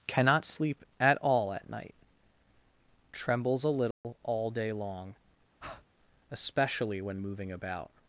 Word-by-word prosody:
Cannot 135 Hz, +4 st, +5 dB
sleep 150 Hz, -2 st, 0 dB, 0.2 s
at 135 Hz, +3 st, +7 dB
all 120 Hz, -8 st, +3 dB
at -, -, -10 dB
night. -, -, -11 dB, 1.2 s
Trembles 125 Hz, +2 st, 0 dB
a 150 Hz, -, +3 dB
little 120 Hz, -4 st, -2 dB
all 115 Hz, -1 st, -1 dB
day 110 Hz, -1 st, -3 dB
long, 100 Hz, -2 st, -8 dB, 1.2 s
especially 120 Hz, -8 st, +1 dB
when 95 Hz, -1 st, -6 dB
moving 100 Hz, -1 st, -8 dB
about. 90 Hz, 0 st, -8 dB
115 Hz, 120 wpm, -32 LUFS, 100-130 Hz, 1.2 s, at